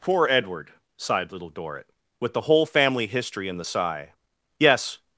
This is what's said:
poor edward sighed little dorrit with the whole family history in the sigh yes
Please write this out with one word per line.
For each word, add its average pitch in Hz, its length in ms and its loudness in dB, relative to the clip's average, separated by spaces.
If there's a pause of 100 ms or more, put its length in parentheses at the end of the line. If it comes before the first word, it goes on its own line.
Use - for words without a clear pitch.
poor 180 260 2
edward 98 440 0 (260)
sighed 90 340 -4
little 87 200 -12
dorrit 76 340 -12 (340)
with 120 140 -6
the 117 80 -2
whole 156 240 4
family 135 400 2
history 101 420 -6
in 90 100 -6
the 85 80 -10
sigh 80 500 -4 (440)
yes 139 420 4 (180)